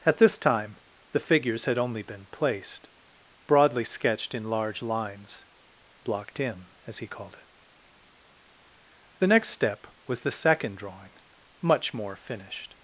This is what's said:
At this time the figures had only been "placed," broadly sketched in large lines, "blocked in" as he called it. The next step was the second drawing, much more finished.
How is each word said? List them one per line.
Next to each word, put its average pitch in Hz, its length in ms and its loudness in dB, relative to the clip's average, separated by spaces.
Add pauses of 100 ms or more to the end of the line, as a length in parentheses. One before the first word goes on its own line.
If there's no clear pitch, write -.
At 156 120 4
this 220 200 6
time 110 400 0 (340)
the 147 80 0
figures 123 460 0
had 123 120 0
only 123 240 -2
been 101 300 -14
"placed," - 580 -4 (580)
broadly 143 360 6
sketched - 500 -2
in 110 160 -6
large 110 320 -2
lines, 107 640 -6 (600)
"blocked 104 340 -6
in" 95 280 -6 (200)
as 113 120 -10
he 110 80 -10
called 95 280 -16
it. - 140 -20 (1700)
The 185 100 2
next 220 220 4
step - 380 -2 (200)
was 127 140 -4
the 143 100 -2
second 127 460 2
drawing, 98 340 -16 (500)
much 165 320 2
more 101 220 -8
finished. - 680 -14